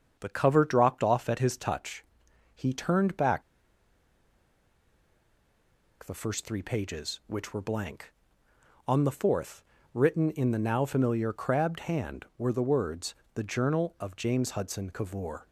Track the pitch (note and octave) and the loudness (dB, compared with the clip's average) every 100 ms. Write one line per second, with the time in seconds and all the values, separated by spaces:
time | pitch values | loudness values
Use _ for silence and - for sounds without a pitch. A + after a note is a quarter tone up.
0 | _ _ G2+ - C#3 D3+ D3+ B2+ B2 - | _ _ -8 2 6 6 6 6 6 4
1 | G#2+ A#2+ - A2+ B2+ - - D2 - - | 2 2 0 0 0 0 -4 -4 -6 -16
2 | _ _ _ _ _ - C3+ C3 - F3+ | _ _ _ _ _ -6 -4 -2 0 2
3 | G3 - C#3 G2 _ _ _ _ _ _ | 2 2 2 2 _ _ _ _ _ _
4 | _ _ _ _ _ _ _ _ _ _ | _ _ _ _ _ _ _ _ _ _
5 | _ _ _ _ _ _ _ _ _ _ | _ _ _ _ _ _ _ _ _ _
6 | - G2 A2+ G#2 - G#2+ - A#2 G2 D#2+ | -14 -6 -4 -6 -6 -6 -4 -4 -4 -8
7 | D2 - - G#2 - G#2+ G2 A2 F2+ - | -10 -12 -8 -8 -6 -8 -4 -4 -6 -10
8 | - _ _ _ _ _ _ _ - C3+ | -20 _ _ _ _ _ _ _ 0 2
9 | C#3 - G3+ G2 - - _ _ _ A#2 | 2 2 0 0 -2 -16 _ _ _ 2
10 | D3 E3 D#3+ D3+ B2+ A2 A2 A#2+ C#3 C3+ | 4 4 0 2 0 2 0 0 0 2
11 | B2 A#2 A2+ - - C3 E3 E3 - E3 | 2 2 -2 -2 0 2 0 -2 -4 -4
12 | E2+ C#2 - - B2 A#2+ B2 C#3+ F2 E2+ | -4 -8 -16 -4 -2 0 2 2 0 -4
13 | - - _ - G#2 - C3 D#3+ E3+ _ | -10 -12 _ -8 -4 0 0 0 -2 _
14 | G2 - A#2 B2+ B2 G#2 F#2+ - F#2+ - | -12 -4 0 0 0 -4 -6 -6 -8 -6
15 | G2+ G2 F2 D2 - | -6 -4 -6 -8 -12